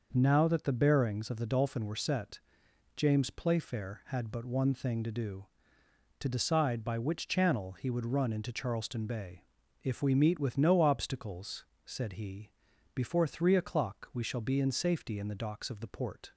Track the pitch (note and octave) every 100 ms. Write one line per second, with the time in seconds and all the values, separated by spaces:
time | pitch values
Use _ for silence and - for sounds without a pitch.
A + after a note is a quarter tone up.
0 | _ B2+ C3 D3 D#3+ D#3+ - B2 C#3+ D3
1 | A#2 G#2 A2 A2+ A#2 C3 C3+ B2+ G#2+ G#2+
2 | - C3 G2+ - _ _ _ _ _ -
3 | D3 C#3+ C3 - E3+ E3+ - A2+ F#2+ G#2
4 | - B2+ A2+ A#2 B2 B2+ C3+ C3 B2+ A2+
5 | A2+ A2 A2 F#2+ G2 _ _ _ _ _
6 | _ _ C3+ A#2+ - D#3+ C#3+ A#2+ A2+ A#2
7 | B2 E3+ - - F#3 A#2+ F#2+ F#2+ C3 A#2+
8 | A#2 C#3 B2+ G#2+ G#2+ - B2+ A#2 - A#2
9 | G#2+ A2+ F#2 E2+ _ _ _ _ C#3 A#2+
10 | C#3+ C3 D#3 F3+ C3+ C3+ D#3 F#3 D3+ C3+
11 | - C3 G#2+ F2+ G2+ - - _ - -
12 | A2 F#2 G2+ G2 G#2 _ _ _ _ -
13 | A#2+ F3 D#3+ - F3 F#3+ - D#3+ G#2+ -
14 | - B2 A2+ B2 A2 C3+ C3+ - F3 F3
15 | - G#2 G#2 G2 A2 G#2 - G#2 G#2+ -
16 | A#2+ - -